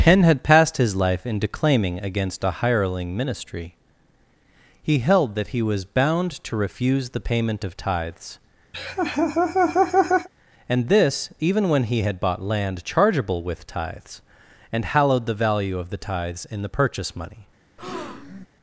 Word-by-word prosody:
Penn 180 +3 +8
had 160 -6 +6
passed 155 +1 +6
his 115 -7 +2
life 95 +2 0
in 110 -3 -2
declaiming 105 - 0
against 95 -1 -4
a 95 -4 -1
hireling 95 -7 -1
ministry. 85 -9 -6 1.1
He 150 -1 +2
held 145 - +3
that 105 -1 -3
he 125 -3 -2
was 105 -4 -2
bound 155 - +1
to - - -6
refuse 125 +5 -1
the - - -4
payment 115 -3 -2
of 95 -1 -7
tithes, 85 -2 -5 2.3
and 125 -1 0
this 140 -10 +4
even 190 +4 +1
when 140 -5 +3
he 115 -1 -1
had 100 -3 -2
bought 90 0 -2
land 100 -3 -3
chargeable 115 - +2
with 85 -1 -8
tithes, - - -9 0.5
and 115 0 -2
hallowed 135 -5 +2
the 115 - 0
value 105 -4 -1
of 90 0 -8
the 100 - -7
tithes 85 -3 -6
in 100 -2 -8
the 100 - -6
purchase 125 -5 -2
money. 100 +5 -13
105 Hz, 145 wpm, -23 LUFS, 95-130 Hz, 2.3 s, Penn